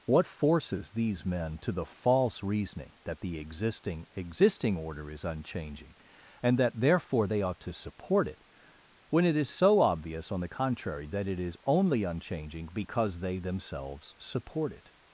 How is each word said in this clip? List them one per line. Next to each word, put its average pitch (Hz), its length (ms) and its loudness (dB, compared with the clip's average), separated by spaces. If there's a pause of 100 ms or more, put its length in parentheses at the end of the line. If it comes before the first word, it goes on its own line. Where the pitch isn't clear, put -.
What 151 200 6
forces 147 680 0
these 110 320 0
men 85 340 -2
to - 120 -4
the 85 140 -2
false 127 560 2
reasoning 98 520 -4 (100)
that 85 180 -6
the 87 160 -4
existing 82 800 -6
existing 98 600 2
order 78 360 -6
is 78 120 -10
unchanging, 80 680 -6 (480)
and 123 160 4
that 120 220 0
therefore 131 480 4
they 101 160 0
ought 90 180 -2
to 90 120 -8
support - 540 -2
it, - 160 -12 (680)
when 170 160 4
it 165 100 4
is 151 140 2
so 196 320 6
obvious, 82 500 0
on 95 80 -2
the 87 100 -2
contrary, 101 600 -2
that 98 200 -2
it 92 120 -2
is 87 260 -4
only 151 380 4
unchanging 82 680 -6
because 104 480 -2
they 92 200 -2
themselves 71 800 -6
support - 520 -4
it? - 200 -20 (220)